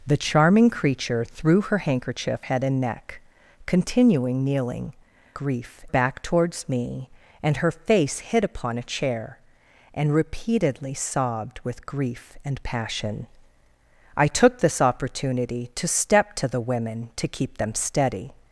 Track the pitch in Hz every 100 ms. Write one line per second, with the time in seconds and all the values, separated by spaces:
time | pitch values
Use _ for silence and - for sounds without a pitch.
0 | - 147 - 156 160 208 233 - 143 127
1 | - 120 117 - 156 185 202 196 - 131
2 | - 120 - 120 - 131 135 131 127 110
3 | - - - _ _ _ - 180 - 247
4 | 247 156 127 131 135 139 123 123 120 -
5 | _ _ _ - 139 123 - - - 131
6 | 127 - - 170 170 - - 127 123 131
7 | 131 - _ _ 147 147 170 - - 220
8 | 139 - - 233 208 - 120 117 - -
9 | 139 113 110 - _ _ _ _ _ -
10 | 147 151 156 - - 226 165 - 175 165
11 | - 143 127 113 107 - 123 - - 139
12 | 131 120 - - 143 131 - 120 107 -
13 | 107 110 113 - - _ _ _ _ _
14 | _ - 151 - 247 - 160 - 131 -
15 | 131 - 135 127 120 120 120 - 175 -
16 | - 208 208 - 135 127 117 120 113 113
17 | 117 - 143 - 131 - 107 110 - 156
18 | 131 101 85 - _